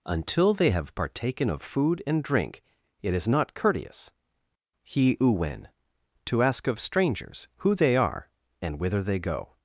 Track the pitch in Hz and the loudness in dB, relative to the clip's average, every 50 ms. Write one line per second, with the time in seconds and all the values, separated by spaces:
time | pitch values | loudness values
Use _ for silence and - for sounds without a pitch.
0 | _ - 87 82 80 - - 170 180 202 214 196 185 143 92 87 76 - _ - | _ -2 -2 0 0 0 2 4 4 4 4 4 2 4 4 2 -2 -4 _ -4
1 | 82 78 _ - - 127 127 - 143 110 78 69 - - - 135 143 156 175 165 | -6 -4 _ -4 -4 -4 -2 0 -2 -2 -2 -4 -6 -4 -2 0 2 2 0 -2
2 | - - 156 156 143 - 139 113 76 57 - - _ _ _ _ _ _ _ _ | -2 -2 -2 -2 0 0 0 0 0 -2 -8 -16 _ _ _ _ _ _ _ _
3 | - 98 90 90 - 110 123 151 143 - _ - - 214 165 - - - - - | -2 -2 0 0 0 2 2 2 0 -2 _ 0 0 0 0 0 -6 -8 -12 -12
4 | - - _ _ _ _ _ _ _ _ _ _ _ _ _ _ _ - - 139 | -14 -14 _ _ _ _ _ _ _ _ _ _ _ _ _ _ _ -4 0 2
5 | 131 131 - - 131 127 110 85 82 76 65 53 - - _ _ _ _ _ _ | 4 4 4 4 4 2 4 2 0 -4 -4 -10 -14 -20 _ _ _ _ _ _
6 | _ _ _ _ _ - 123 113 123 135 131 - - 139 117 - - - - 190 | _ _ _ _ _ -2 0 2 2 2 0 -2 -4 -4 -4 -4 -6 -2 0 0
7 | 190 160 107 - - 50 - - - _ _ _ - 196 208 180 165 135 123 127 | 0 0 0 -4 -8 -14 -16 -18 -18 _ _ _ 0 0 2 4 2 2 4 2
8 | 120 78 60 - - _ _ _ _ _ _ _ 90 82 73 73 87 90 101 101 | 2 0 -2 -8 -14 _ _ _ _ _ _ _ -6 -6 -4 -2 -2 0 0 0
9 | 95 101 98 92 87 92 78 67 - _ _ _ | 0 -2 -2 -2 -2 -4 -4 -4 -8 _ _ _